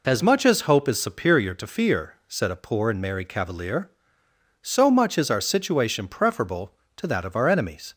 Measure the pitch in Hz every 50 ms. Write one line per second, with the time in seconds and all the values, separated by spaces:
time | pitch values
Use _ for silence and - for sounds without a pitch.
0 | _ 135 131 117 165 220 269 269 - 254 220 - - - 147 143 143 139 117 -
1 | - 104 - - - 165 170 143 101 92 92 - 120 - - - 233 220 139 85
2 | 78 - - _ _ _ - - 113 92 90 - - - 117 107 107 113 107 95
3 | 95 95 95 95 92 - - 104 92 85 90 82 87 90 113 170 196 _ _ _
4 | _ _ _ _ _ _ _ _ _ _ _ _ _ - - - 269 285 254 254
5 | 254 - - 175 147 - 117 101 - - - 196 190 - 175 139 120 110 - -
6 | 101 92 - - 208 226 226 - 113 87 92 87 98 - _ _ _ _ _ -
7 | - 170 117 92 85 95 - 110 127 160 196 175 123 87 76 - - - -